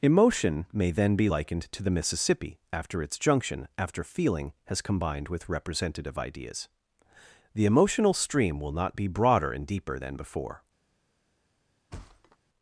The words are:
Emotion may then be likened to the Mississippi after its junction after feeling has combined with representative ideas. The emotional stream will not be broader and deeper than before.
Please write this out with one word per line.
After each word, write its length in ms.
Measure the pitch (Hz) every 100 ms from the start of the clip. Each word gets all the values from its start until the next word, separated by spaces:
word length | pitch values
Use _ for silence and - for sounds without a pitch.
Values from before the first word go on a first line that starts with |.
Emotion 600 | 143 175 240 - 95 76 85
may 160 | 107 90
then 260 | 82 101
be 140 | 101
likened 480 | 107 78 76 85 -
to 80 | -
the 80 | 98
Mississippi 720 | 87 - 85 - - 76 - _
after 300 | 82 78 90
its 160 | 73 -
junction 500 | 151 139 - 67 65 -
after 240 | 90 -
feeling 500 | 80 - 160 82 71 -
has 140 | - 98
combined 480 | - 98 82 73 73
with 220 | 87 -
representative 720 | 78 - 78 87 - 78 69
ideas. 500 | 64 71 58 - - _ _ _ _ _ - _ _
The 100 | 107
emotional 480 | 104 120 202 - 208
stream 460 | 180 - 147 98 71
will 140 | 73
not 220 | 78 95
be 120 | - 101
broader 440 | 87 120 113 71
and 140 | 65
deeper 320 | 71 98 - 65
than 200 | 65
before. 500 | 67 - - 62 - _ _ _ _ _ _ _ _ _ _ _ _ _ - - _ _ _ _ _